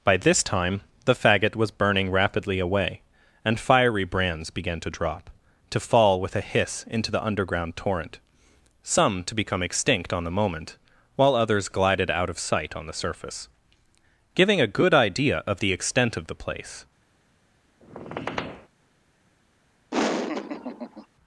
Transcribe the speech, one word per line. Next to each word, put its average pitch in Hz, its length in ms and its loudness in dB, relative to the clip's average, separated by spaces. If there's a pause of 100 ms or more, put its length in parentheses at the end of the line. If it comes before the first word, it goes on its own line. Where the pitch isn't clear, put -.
By 95 140 6
this 160 240 4
time 92 400 0 (240)
the 127 100 4
faggot 104 400 4
was 110 140 0
burning 98 400 0
rapidly 95 480 0
away, 92 440 -2 (440)
and 110 140 2
fiery 123 440 4
brands 90 460 -2
began 85 300 -6
to - 100 -6
drop, 82 400 -6 (400)
to - 100 -4
fall 104 400 4
with 92 160 -6
a 104 60 0
hiss - 460 -2
into 113 240 -4
the 101 120 -2
underground 90 520 -2
torrent, 90 440 -4 (640)
some 110 440 0
to 117 100 -10
become 101 260 -2
extinct 90 500 0
on 90 120 -2
the 85 80 -6
moment, 90 460 -4 (380)
while 135 200 4
others 110 340 0
glided 95 400 2
out 87 200 0
of 85 100 -10
sight 80 360 -2
on 78 120 -10
the 80 60 -12
surface, - 540 -8 (880)
giving 190 260 4
a 117 60 4
good 165 260 2
idea 110 520 2
of 101 140 -4
the 98 140 0
extent 120 420 0
of 80 120 -6
the - 80 -10
place. - 500 -12 (4000)